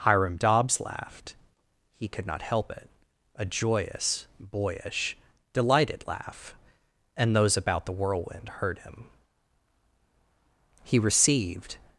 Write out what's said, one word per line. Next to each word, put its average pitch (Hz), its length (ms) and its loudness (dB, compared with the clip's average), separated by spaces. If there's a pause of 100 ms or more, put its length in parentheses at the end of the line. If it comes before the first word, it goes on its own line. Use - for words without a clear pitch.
Hiram 95 340 4
Dobbs 117 460 4
laughed, - 540 -10 (580)
he 113 140 -8
could 98 180 -8
not 80 160 -6
help - 320 -2
it, - 180 -14 (460)
a - 80 -6
joyous, - 840 -2 (120)
boyish, - 800 -4 (340)
delighted 131 560 2
laugh, - 480 -10 (640)
and 117 180 4
those 107 220 6
about 92 280 0
the 95 60 -6
Whirlwind 95 560 -4
heard - 320 -6
him. - 280 -18 (1800)
He 127 140 4
received 104 800 2 (200)